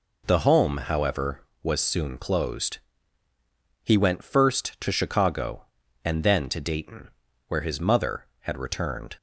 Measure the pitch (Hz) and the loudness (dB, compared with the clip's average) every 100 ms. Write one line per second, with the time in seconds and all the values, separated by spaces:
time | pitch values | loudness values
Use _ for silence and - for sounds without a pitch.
0 | _ _ - 87 127 160 87 71 71 76 | _ _ 0 2 6 4 4 0 -2 0
1 | 71 69 69 69 _ _ 80 73 - 90 | 0 0 -4 -4 _ _ -2 -2 0 -2
2 | 73 62 - 92 65 57 - - _ _ | -2 -6 -2 0 0 -4 -8 -8 _ _
3 | _ _ _ _ _ _ _ _ - 104 | _ _ _ _ _ _ _ _ 2 4
4 | 95 87 - 139 135 - - - - - | 4 0 0 2 4 2 -8 -8 -4 -2
5 | 85 - 95 69 57 58 _ _ _ _ | 0 2 2 0 -6 -8 _ _ _ _
6 | 85 80 95 98 65 85 73 78 - - | -2 0 2 2 0 -6 -4 -4 -6 -16
7 | - _ _ _ _ 78 80 71 87 117 | -20 _ _ _ _ -4 -2 -2 2 2
8 | 62 52 _ _ - - 65 - 80 58 | 0 -6 _ _ -8 -6 -6 -4 -4 -4
9 | 55 - | -10 -14